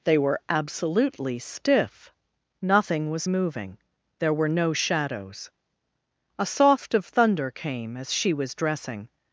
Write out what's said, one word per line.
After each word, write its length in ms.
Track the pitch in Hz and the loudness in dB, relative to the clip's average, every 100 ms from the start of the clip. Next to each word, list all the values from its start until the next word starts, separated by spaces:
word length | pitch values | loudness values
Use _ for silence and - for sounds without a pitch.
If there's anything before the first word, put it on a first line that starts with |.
They 140 | - 156 | 4 2
were 220 | 139 139 - | 2 -2 -2
absolutely 880 | 156 151 - 165 180 269 - 135 120 | -2 -2 -4 0 2 0 -2 -6 -4
stiff, 720 | - - - 262 120 - - _ _ _ _ _ | -8 -4 2 2 2 -8 -20 _ _ _ _ _
nothing 500 | 185 202 - 160 156 | 4 4 4 -2 -2
was 180 | 160 185 | -2 -2
moving, 500 | 185 180 127 95 110 _ _ _ _ | 0 -2 -4 -10 -14 _ _ _ _
there 140 | 160 | 0
were 140 | 151 156 | 2 2
no 240 | 165 165 | 2 2
shadows. 800 | 151 - 165 143 117 98 98 - _ _ _ _ _ _ _ _ - | 0 0 -2 -2 -6 -10 -14 -18 _ _ _ _ _ _ _ _ -6
A 80 | |
soft 480 | 196 - 277 277 - | -6 4 4 4 2
of 120 | 214 | -2
thunder 460 | - - 226 180 135 | 0 2 4 2 -2
came 460 | - 156 127 113 123 | -6 -6 -6 -6 -10
as 160 | 131 | -6
she 200 | - 202 | -2 0
was 220 | 147 135 | 0 -2
dressing... 540 | - 156 151 - 107 107 _ _ | -2 -2 -2 -6 -10 -12 _ _